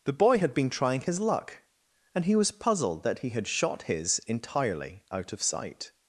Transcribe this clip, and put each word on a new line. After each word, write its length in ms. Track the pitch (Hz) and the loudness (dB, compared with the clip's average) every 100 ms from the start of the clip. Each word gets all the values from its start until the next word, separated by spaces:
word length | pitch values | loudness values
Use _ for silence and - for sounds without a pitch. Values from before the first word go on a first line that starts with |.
The 80 | - | -4
boy 260 | 139 208 247 | 4 6 6
had 160 | 165 | 4
been 160 | 143 131 | 2 0
trying 320 | - 131 131 | 0 0 0
his 180 | 185 175 | -2 -2
luck, 420 | 220 151 - - _ _ _ _ _ 185 | 0 -2 -4 -20 _ _ _ _ _ -2
and 80 | |
he 120 | 170 214 | 4 4
was 160 | 202 | 4
puzzled 520 | - 240 202 110 82 | 0 0 2 0 0
that 160 | 117 98 | -2 0
he 100 | 127 | -2
had 180 | 110 101 | -4 -4
shot 360 | - - - | -2 -2 -2
his 360 | - 82 85 - - | -2 -2 0 -2 -2
entirely 760 | 113 - 143 123 80 69 95 _ | -4 -2 0 0 -2 -6 -12 _
out 220 | 95 92 | -8 -6
of 100 | 104 | -4
sight. 480 | - - 87 - - _ | -4 -4 -8 -10 -16 _